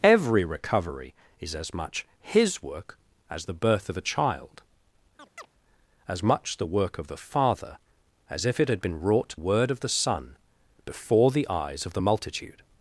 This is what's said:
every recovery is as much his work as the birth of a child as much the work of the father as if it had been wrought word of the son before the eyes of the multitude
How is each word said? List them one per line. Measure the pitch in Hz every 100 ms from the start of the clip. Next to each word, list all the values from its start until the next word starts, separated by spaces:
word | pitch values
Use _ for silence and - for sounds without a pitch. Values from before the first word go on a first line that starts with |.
every | 196 220 135 110
recovery | 85 78 - 110 85 67 64 _ _ _
is | -
as | 76 80
much | 85 80 - - _
his | - 214 220 -
work | 67 73 - - _ _ _
as | 80
the | -
birth | 85 113 104 -
of | 90
a | -
child | - 143 90 - - _ _ _ _ _ _ 294 - - _ _ _ _ _ -
as | 90
much | 104 135 - -
the | 85
work | 101 92 -
of | 76
the | 78
father | - 147 131 104 - 78 _ _ _ _ _
as | -
if | 123 123
it | 143
had | 104
been | 92 80
wrought | 92 107 -
word | - 87 104 127
of | 131
the | 131
son | - 139 90 62 - _ _ _ _
before | - - - 110 127
the | 143 -
eyes | 87 71 71
of | 90
the | 92
multitude | 95 107 - - - - _ _